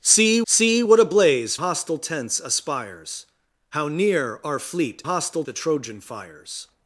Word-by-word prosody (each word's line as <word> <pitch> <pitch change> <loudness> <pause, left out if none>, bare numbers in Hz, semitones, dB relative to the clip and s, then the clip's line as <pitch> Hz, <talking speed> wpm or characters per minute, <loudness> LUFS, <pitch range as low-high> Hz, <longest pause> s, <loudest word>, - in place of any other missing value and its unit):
See 220 +1 +6
see 225 +2 +4
what 225 -1 +6
a 230 - +7
blaze 125 - +2
hostile 170 -2 -4
tents 140 -7 -4
aspires, - - -5 0.5
How 150 0 -4
near 160 - -1
our 145 -2 -4
fleet 135 +6 -6
hostile 170 -2 -4
the - - -12
Trojan 130 -10 -5
fires! 95 - -14
165 Hz, 140 wpm, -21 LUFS, 135-210 Hz, 0.5 s, a